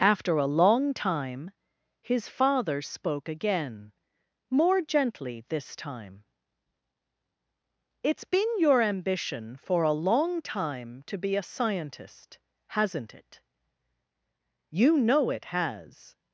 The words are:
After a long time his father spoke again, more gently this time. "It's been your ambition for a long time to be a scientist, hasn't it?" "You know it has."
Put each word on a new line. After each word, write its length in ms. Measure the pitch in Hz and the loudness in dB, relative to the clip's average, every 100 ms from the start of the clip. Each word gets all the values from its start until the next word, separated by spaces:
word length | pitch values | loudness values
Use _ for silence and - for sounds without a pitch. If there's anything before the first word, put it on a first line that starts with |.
After 340 | 196 208 - 156 | 4 4 2 2
a 100 | 139 | 2
long 480 | 151 185 240 285 | 6 6 6 2
time 560 | - 202 160 131 127 170 _ _ _ _ _ | -2 -2 -2 -4 -8 -12 _ _ _ _ _
his 260 | - 247 - | -4 -4 -4
father 540 | - 269 269 180 143 | 0 2 2 0 -4
spoke 480 | - - 175 143 - | -6 -6 -4 -4 -6
again, 640 | 156 214 185 143 107 104 _ _ _ _ _ _ | -4 -2 -2 -4 -8 -16 _ _ _ _ _ _
more 300 | 262 339 381 | 2 4 2
gently 640 | 311 302 262 - 131 117 - | 2 0 0 -4 -8 -8 -6
this 260 | 156 - - | -6 -6 -12
time. 480 | 160 123 101 98 _ _ _ _ _ _ _ _ _ _ _ _ _ _ _ _ _ _ | -10 -10 -12 -16 _ _ _ _ _ _ _ _ _ _ _ _ _ _ _ _ _ _
"It's 220 | 294 - | -2 -2
been 240 | - 370 440 440 | -2 0 0 2
your 220 | 320 262 | 4 4
ambition 760 | 214 196 180 185 - 127 110 127 | 2 0 -2 -4 -4 -8 -8 -12
for 260 | - 180 | -2 2
a 80 | 156 | 2
long 500 | 151 170 240 339 349 | 2 2 2 0 -4
time 600 | - 208 160 131 120 123 - | -6 -4 -4 -6 -10 -14 -10
to 120 | 180 | -6
be 180 | 196 196 | -2 -2
a 60 | |
scientist, 1000 | - - 226 190 151 - 98 - _ - _ _ _ | -4 -4 -2 -2 -6 -12 -18 -20 _ -20 _ _ _
hasn't 460 | 214 214 156 113 | -2 0 -2 -8
it?" 280 | - _ - _ _ _ _ _ _ _ _ _ _ _ _ _ | -16 _ -20 _ _ _ _ _ _ _ _ _ _ _ _ _
"You 260 | 156 262 320 | 2 4 6
know 340 | 226 294 208 | 4 4 2
it 160 | 113 - | -2 -4
has." 680 | 180 156 104 78 - - _ _ | -4 -4 -6 -14 -20 -20 _ _